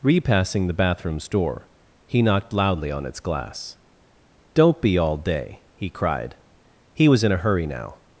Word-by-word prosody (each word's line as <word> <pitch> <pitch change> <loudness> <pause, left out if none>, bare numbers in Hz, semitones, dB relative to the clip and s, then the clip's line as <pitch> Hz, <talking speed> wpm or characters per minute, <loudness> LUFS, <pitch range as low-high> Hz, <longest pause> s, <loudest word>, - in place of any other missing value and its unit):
Repassing 100 - +2
the 90 - -2
bathrooms 85 -3 -2
door - - -3 0.4
he 120 - +1
knocked 105 -3 +1
loudly 95 -7 0
on 70 -1 -6
its 65 - -10
glass. - - -7 0.8
"Don't 165 0 +5
be 100 -7 +3
all 80 -3 +1
day!" 75 0 -6
he - - -8
cried. - - -4 0.6
He 155 -1 +5
was 130 -6 +6
in 110 - +3
a 95 - +1
hurry 90 -3 0
now. 70 -5 -10
95 Hz, 160 wpm, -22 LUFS, 80-115 Hz, 0.8 s, was